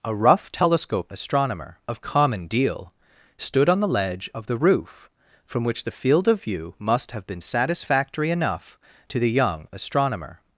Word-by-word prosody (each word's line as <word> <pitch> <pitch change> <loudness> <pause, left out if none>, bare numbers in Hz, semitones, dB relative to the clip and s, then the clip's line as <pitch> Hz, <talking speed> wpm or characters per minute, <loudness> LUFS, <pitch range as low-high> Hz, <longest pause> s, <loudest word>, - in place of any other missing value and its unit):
A 110 -1 -3
rough 115 - +5
telescope 170 -2 +1
astronomer, 130 - -2
of 120 - -7
common 125 - +1
deal, 110 -6 -1 0.5
stood 135 +1 +2
on 180 +3 +4
the 210 - +1
ledge 95 - -2
of 115 - -9
the 120 +1 -2
roof, - - +1 0.4
from 120 -1 -3
which 115 -1 -2
the - - -7
field 155 - +3
of 225 -3 +3
view 85 -5 -6
must 115 +3 0
have 105 -5 -9
been 95 -3 -9
satisfactory 135 - +1
enough 170 -1 -3 0.3
to 125 - -3
the 120 -1 +2
young 100 -11 0
astronomer. 110 - -2
120 Hz, 165 wpm, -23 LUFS, 100-145 Hz, 0.5 s, rough